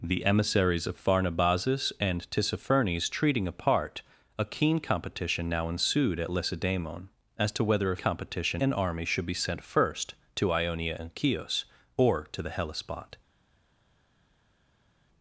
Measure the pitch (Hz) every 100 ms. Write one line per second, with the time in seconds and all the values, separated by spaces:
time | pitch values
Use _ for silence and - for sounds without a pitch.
0 | 82 92 98 104 104 104 92 85 - -
1 | - 95 92 85 87 90 127 135 - -
2 | 98 87 - - - - - 135 107 85
3 | - - 151 127 92 - - 110 78 -
4 | - _ _ - 107 - 151 160 - 87
5 | 80 - 85 - 85 82 82 87 - 147
6 | 127 82 82 87 - 87 90 95 80 87
7 | 92 _ _ - 104 - 107 104 95 90
8 | 107 85 87 - 82 - 135 113 92 82
9 | 82 - 87 87 - 82 - 160 98 -
10 | - - _ - 98 82 85 82 82 80
11 | 82 - 147 92 - - - - _ -
12 | 123 80 78 - 80 85 80 82 - -
13 | - - _ _ _ _ _ _ _ _
14 | _ _ _ _ _ _ _ _ _ _
15 | _ _